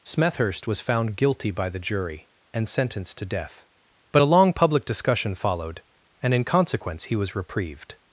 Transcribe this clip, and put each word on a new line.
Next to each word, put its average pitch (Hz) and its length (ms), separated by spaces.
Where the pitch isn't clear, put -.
Smethurst 139 640
was 107 140
found 113 380
guilty 131 340
by 92 160
the 92 120
jury, 90 500
and 113 160
sentenced 123 480
to 107 80
death. 92 400
But 147 100
a 147 40
long 180 280
public 151 320
discussion 110 500
followed, 85 480
and 127 120
in 123 100
consequence 120 600
he 117 120
was 101 200
reprieved. 87 600